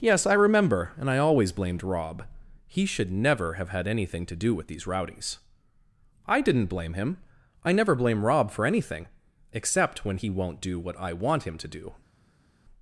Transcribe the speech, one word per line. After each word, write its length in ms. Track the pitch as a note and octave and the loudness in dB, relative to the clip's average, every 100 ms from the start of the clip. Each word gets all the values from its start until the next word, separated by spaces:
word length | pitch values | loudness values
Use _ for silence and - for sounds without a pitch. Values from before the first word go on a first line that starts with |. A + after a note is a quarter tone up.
"Yes, 240 | A3+ F#3+ | 4 4
I 80 | - | 4
remember, 600 | G#3 G#3 G#3+ F#3 F#2+ E2+ - | 6 6 6 4 2 -2 -4
and 140 | C#3 | 0
I 80 | C3 | 2
always 320 | D3+ C#3+ F#2+ | 4 4 4
blamed 320 | G2+ F2+ F2 | 0 -2 -2
Rob. 420 | F#2+ F2 D#2+ F2 - - - - - | -2 -4 -4 -8 -12 -16 -18 -20 -6
He 180 | F#3 G3 | -2 -2
should 240 | - F#2 | -2 -2
never 420 | F#2+ C3 C3+ E2+ | 0 2 0 -2
have 160 | E2 F2+ | -4 -6
had 180 | F#2+ F2+ | -4 -2
anything 380 | A2+ F#2 E2 | -2 -4 -6
to 100 | F2+ | -8
do 200 | E2+ A2+ | -2 0
with 100 | F#2+ | -2
these 220 | D2 D#2 F2+ | -6 -12 -6
rowdies." 500 | F#2 E2+ - - - _ _ _ _ _ _ _ _ | -4 -6 -8 -12 -12 _ _ _ _ _ _ _ _
"I 160 | - - | 0 2
didn't 320 | - C3 F#2+ | 4 2 2
blame 220 | F2+ E2 | -2 -4
him; 260 | F2 A#2 F#3 - - _ _ | -4 -4 -4 -12 -20 _ _
I 80 | E3 | 0
never 220 | F#3+ G#3+ | 2 2
blame 320 | C#3 B2 G#2+ | 2 2 2
Rob 240 | G#2+ D3 G#2 | 2 2 2
for 160 | - | 0
anything, 440 | A2+ A3 - D#2 E2 - _ _ - | 0 0 -2 -10 -12 -20 _ _ -12
except 500 | A2+ - F#3 F3 - | -6 -2 0 0 -2
when 140 | G#2+ | -4
he 140 | F#2+ A2 | -2 -2
won't 320 | F#2 F2+ C#2+ | -2 -4 -4
do 180 | F#2 F2 | -6 -4
what 160 | F2 | -6
I 160 | E2 F#2 | -6 -8
want 340 | E2+ A#2 D#3 | -4 -2 -2
him 120 | F#2 D#2+ | -4 -10
to 100 | D#2 | -12
do. 280 | - - - _ _ _ _ _ _ - - | -12 -14 -18 _ _ _ _ _ _ -20 -20